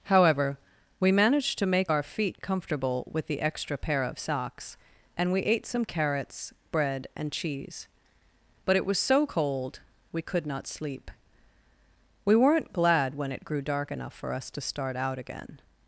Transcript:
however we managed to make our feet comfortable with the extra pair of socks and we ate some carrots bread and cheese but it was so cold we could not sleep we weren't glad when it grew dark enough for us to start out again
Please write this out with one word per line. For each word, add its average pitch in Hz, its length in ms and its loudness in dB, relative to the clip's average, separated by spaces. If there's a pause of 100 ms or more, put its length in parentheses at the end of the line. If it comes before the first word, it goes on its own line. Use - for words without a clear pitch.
however 147 560 4 (400)
we 185 120 6
managed 226 480 4
to 202 60 2
make 185 260 2
our 151 140 2
feet - 400 -4
comfortable 135 720 -2
with 160 140 -2
the 147 140 -4
extra - 380 -4
pair 143 240 0
of 131 160 -4
socks - 580 -6 (400)
and 180 160 0
we 190 100 2
ate 220 240 0
some 240 180 -2
carrots 147 680 -4 (200)
bread 139 340 0 (100)
and 151 160 -4
cheese - 560 -6 (760)
but 190 120 4
it 190 100 2
was 190 120 0
so 285 280 4
cold 139 580 -2 (300)
we 165 100 -2
could 160 240 -2
not 139 220 -6
sleep - 440 -8 (1120)
we 208 120 6
weren't 285 380 4
glad 165 420 2
when 139 160 -4
it - 120 -6
grew 147 180 -2
dark 143 300 -4
enough 127 240 -8
for 131 180 -6
us 131 200 -6
to - 80 -6
start 135 360 -4
out 131 220 -2
again - 420 -12 (280)